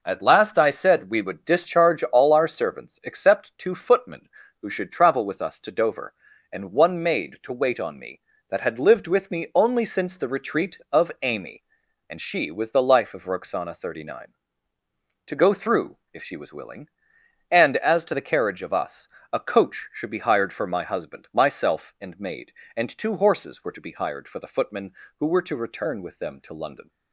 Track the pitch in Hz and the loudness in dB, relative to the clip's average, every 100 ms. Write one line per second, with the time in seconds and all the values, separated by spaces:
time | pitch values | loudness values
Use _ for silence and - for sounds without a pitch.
0 | - 95 104 180 208 - 151 - 185 160 | -6 0 4 6 6 4 2 2 2 2
1 | 95 110 95 82 - 175 - 175 170 160 | 2 -2 -2 -8 0 0 2 4 4 4
2 | - 123 143 156 160 - 107 - 62 - | 2 4 6 6 4 0 -4 -4 -18 -16
3 | - - 190 202 - - 185 180 - 240 | -12 2 4 4 0 -12 -10 -8 2 2
4 | - 71 _ - - _ 104 - 95 - | 2 -20 _ -20 -20 _ -10 -8 -8 2
5 | 170 131 101 92 80 - - 95 110 - | 2 4 -4 -4 -8 -8 -8 0 0 -2
6 | - _ _ _ _ 95 95 107 175 175 | -16 _ _ _ _ -12 -6 2 2 2
7 | 170 135 73 - - 123 131 117 85 71 | -2 -2 -6 -14 -12 -4 -2 -2 -8 -10
8 | 58 67 _ _ _ 98 - 113 160 226 | -18 -20 _ _ _ -4 -2 2 4 4
9 | 175 190 190 170 165 175 226 247 220 - | 2 -2 -2 -8 0 2 2 0 -2 -4
10 | 180 - 127 131 - 151 180 - _ 151 | -4 -6 -6 -6 -2 -2 -2 -8 _ 0
11 | 165 - 131 110 80 - _ _ _ _ | 0 -2 -4 -4 -8 -18 _ _ _ _
12 | _ 82 - 196 98 95 110 135 131 127 | _ -10 -6 -4 -4 -4 0 0 6 4
13 | 104 95 92 92 - 95 85 82 90 78 | 4 -10 -6 -6 -6 -8 -8 -8 -10 -10
14 | 78 64 55 _ _ _ _ _ _ _ | -12 -14 -16 _ _ _ _ _ _ _
15 | _ _ - 143 180 196 220 202 90 - | _ _ -12 2 4 4 0 0 -2 -14
16 | _ 82 - 85 71 76 58 78 151 _ | _ -18 -14 -14 -14 -14 -14 -16 -18 _
17 | _ _ _ _ _ 175 151 131 143 165 | _ _ _ _ _ 4 6 4 2 0
18 | - 139 - 151 110 92 90 92 - - | 0 -6 -2 0 0 -2 -4 -2 -4 -12
19 | _ _ _ 113 - 233 165 - - - | _ _ _ -6 2 2 2 -4 -14 -12
20 | 110 107 117 104 98 - 101 87 82 98 | -10 -6 2 2 2 -4 -4 -4 -4 -8
21 | 78 - _ 110 139 - 101 80 - _ | -8 -20 _ 2 2 2 0 -2 -8 _
22 | 98 87 98 67 62 _ - - 120 - | -16 -10 -10 -10 -14 _ -12 -8 -6 -4
23 | 220 180 202 175 78 - 87 85 85 - | -6 2 2 2 -6 -12 -12 -12 -16 -6
24 | 85 71 - - - - - 101 98 _ | -6 -6 -12 -14 -6 -4 -4 -6 -10 _
25 | - _ 151 180 175 135 117 - 170 113 | -20 _ -2 -2 -2 -8 -8 -6 -6 -6
26 | 85 _ 82 69 - 80 78 67 _ _ | -10 _ -10 -10 -16 -12 -10 -12 _ _
27 | _ | _